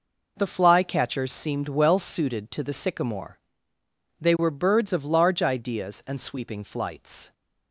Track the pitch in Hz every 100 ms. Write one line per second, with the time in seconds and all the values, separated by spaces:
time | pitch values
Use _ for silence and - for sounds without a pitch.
0 | _ _ _ - 196 - 180 175 185 165
1 | 123 139 131 - 156 143 143 139 151 190
2 | - - 143 117 107 - 135 143 190 -
3 | 127 101 78 - _ _ _ _ _ _
4 | _ _ 165 165 165 143 180 214 214 170
5 | 143 160 175 180 156 131 120 113 95 -
6 | - 139 - 131 117 104 101 123 98 82
7 | - - - _ _ _ _